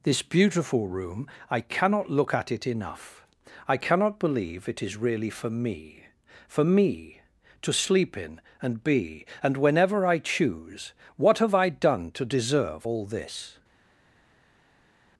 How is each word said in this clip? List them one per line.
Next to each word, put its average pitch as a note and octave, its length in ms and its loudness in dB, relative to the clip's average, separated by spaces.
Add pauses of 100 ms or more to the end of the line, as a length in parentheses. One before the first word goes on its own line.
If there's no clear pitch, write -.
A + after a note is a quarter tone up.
"This C#3+ 180 2
beautiful E3 640 2
room F#2 400 -6 (220)
I A#2+ 120 0
cannot - 480 0
look C#3 240 0
at - 180 -4
it A2+ 140 -6
enough. A2+ 600 -8 (420)
I C#3 100 2
cannot G3+ 420 2
believe G2 480 -2
it A#2 140 -6
is G2+ 160 -6
really A2 320 -2
for - 200 -8
me G#2+ 560 -6 (420)
for - 160 0
me D#3 580 2 (400)
to - 100 -2
sleep F#3+ 460 2
in D#2+ 240 -12 (200)
and A#2 220 -4
be F2 420 0 (180)
and C3+ 140 2
whenever F3+ 480 4
I F3 120 2
choose. F#2 760 -4 (220)
What G#3+ 240 4
have A3 140 2
I F#3 160 4
done B2+ 420 2
to - 140 -6
deserve A#2 600 -2
all A2+ 200 -4
this?" - 540 -10 (1600)